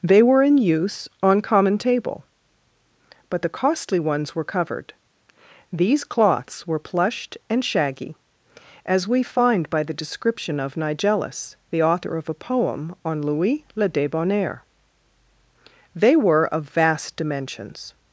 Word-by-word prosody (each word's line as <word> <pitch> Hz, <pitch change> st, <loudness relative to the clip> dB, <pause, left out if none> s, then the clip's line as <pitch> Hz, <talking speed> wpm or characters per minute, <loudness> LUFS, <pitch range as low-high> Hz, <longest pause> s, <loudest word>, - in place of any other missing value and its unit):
They 195 Hz, +5 st, +8 dB
were 260 Hz, +2 st, +6 dB
in 285 Hz, +1 st, +6 dB
use 185 Hz, -, 0 dB
on 195 Hz, +2 st, +5 dB
common 200 Hz, -1 st, +3 dB
table; 245 Hz, +2 st, -1 dB, 1.0 s
but 180 Hz, -2 st, -4 dB
the 170 Hz, -, -1 dB
costly 265 Hz, -, -1 dB
ones 150 Hz, -2 st, -3 dB
were 160 Hz, -1 st, -3 dB
covered. 175 Hz, -3 st, -4 dB, 0.8 s
These 220 Hz, -, +2 dB
cloths 190 Hz, -, +1 dB
were 160 Hz, -1 st, -2 dB
plushed 180 Hz, +7 st, -3 dB
and 240 Hz, +4 st, +1 dB
shaggy, 140 Hz, -, -2 dB, 0.7 s
as 185 Hz, 0 st, +1 dB
we 250 Hz, +2 st, +2 dB
find 245 Hz, -9 st, +1 dB
by 155 Hz, -1 st, 0 dB
the 160 Hz, -, -7 dB
description 160 Hz, +1 st, -4 dB
of 135 Hz, 0 st, -5 dB
Nigellus, 160 Hz, +7 st, -2 dB
the 165 Hz, -1 st, +1 dB
author 165 Hz, 0 st, 0 dB
of 160 Hz, 0 st, -8 dB
a -, -, -2 dB
poem 175 Hz, -, -3 dB
on 160 Hz, -2 st, -3 dB
Louis 180 Hz, -, -1 dB
le 210 Hz, -2 st, +1 dB
Débonnaire. 165 Hz, +6 st, -1 dB, 1.3 s
They 240 Hz, +8 st, +6 dB
were 160 Hz, -, +4 dB
of 150 Hz, -2 st, -5 dB
vast 160 Hz, -1 st, +1 dB
dimensions. 140 Hz, -4 st, -7 dB
175 Hz, 135 wpm, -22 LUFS, 155-220 Hz, 1.3 s, They